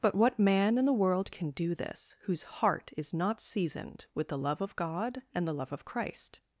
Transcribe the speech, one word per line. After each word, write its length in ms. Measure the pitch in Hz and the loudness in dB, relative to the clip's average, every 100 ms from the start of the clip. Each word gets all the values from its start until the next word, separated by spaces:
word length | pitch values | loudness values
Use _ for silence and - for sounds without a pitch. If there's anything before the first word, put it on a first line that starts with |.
But 140 | 220 | 2
what 240 | 196 240 - | 4 4 6
man 380 | 196 196 202 240 | 6 6 4 4
in 80 | |
the 80 | 269 | 4
world 380 | 247 185 185 196 | 4 4 2 -2
can 200 | - 156 | -4 -6
do 240 | 139 170 | -2 -2
this 400 | 175 - - - - | -2 -4 -8 -14 -8
whose 200 | - 170 | -4 -4
heart 480 | - - 208 - - - | -4 0 2 2 -6 -8
is 160 | 147 | -4
not 260 | 165 185 220 | 0 0 -2
seasoned 680 | - 208 165 139 - - - | -4 -2 -2 -2 -10 -12 -8
with 120 | - 156 | -6 -4
the 100 | 139 | -2
love 220 | 139 151 | -2 -2
of 160 | 196 | -4
God 460 | - 165 165 233 254 _ | -4 -4 -2 -4 -6 _
and 140 | 180 165 | -4 -2
the 60 | |
love 180 | 147 131 | -2 -4
of 140 | - | -8
Christ? 560 | - 240 - - - - _ _ | -8 -6 -6 -8 -16 -18 _ _